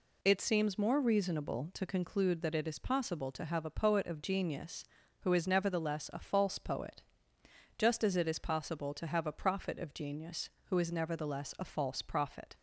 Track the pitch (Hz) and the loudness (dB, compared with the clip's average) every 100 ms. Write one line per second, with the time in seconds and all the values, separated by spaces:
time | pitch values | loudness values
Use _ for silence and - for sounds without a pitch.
0 | _ _ 196 196 - 214 214 190 208 285 | _ _ 2 2 4 2 2 2 2 4
1 | 247 214 180 160 147 117 160 - 180 185 | 4 4 2 -2 -2 -4 -4 -6 -2 -2
2 | 175 202 190 170 165 156 151 - - 269 | 0 2 2 2 0 0 -2 -6 -2 0
3 | 233 160 135 - 156 165 156 - 214 208 | 0 -2 -4 -4 -2 -2 -2 2 4 4
4 | - 156 - 190 180 139 170 - - - | 0 -4 -2 0 0 -2 -6 -12 -14 -20
5 | _ _ 185 180 170 190 190 175 156 151 | _ _ 2 2 4 2 2 0 -2 -2
6 | - 175 - 202 196 - - 143 - - | -6 -10 0 2 2 -2 -4 -4 -4 -10
7 | - _ _ _ - - - - 220 233 | -20 _ _ _ -20 -20 -20 2 4 4
8 | 208 180 160 160 - 156 - 151 143 143 | 2 4 0 0 -2 -2 -2 -4 -4 -4
9 | 160 170 156 - 190 190 - - 147 - | -2 -2 -2 0 -2 0 -6 -6 -8 -6
10 | 143 147 160 - - _ _ 185 170 170 | -6 -6 -6 -8 -10 _ _ 0 2 0
11 | 165 160 151 139 143 - - - 135 - | -2 -2 -2 -4 -6 -8 -6 -2 -2 -4
12 | - 156 143 - - - | -4 -2 -2 -6 -16 -18